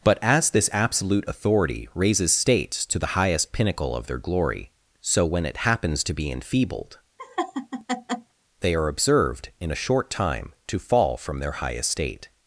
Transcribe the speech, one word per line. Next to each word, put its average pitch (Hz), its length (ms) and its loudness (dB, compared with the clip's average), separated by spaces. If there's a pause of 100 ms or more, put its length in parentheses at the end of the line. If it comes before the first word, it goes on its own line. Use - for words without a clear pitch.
But 104 180 4
as 139 280 4
this - 240 4
absolute 101 540 0
authority 76 640 0
raises 95 400 2
states - 540 0
to - 120 -2
the - 140 -4
highest 95 380 0
pinnacle 78 440 0
of 62 120 -6
their 64 100 -4
glory, 62 540 -2 (320)
so, - 220 2
when 82 220 0
it - 100 -8
happens 90 460 0
to - 100 -4
be 76 180 -4
enfeebled, - 680 -4 (1600)
they 87 120 2
are 78 140 2
observed, 76 600 2 (120)
in 82 100 -2
a 71 100 -4
short 127 280 0
time, 76 440 -2 (120)
to - 140 -4
fall 87 360 2
from 69 260 -6
their 71 100 -2
high 62 240 -6
estate. 62 540 -4 (180)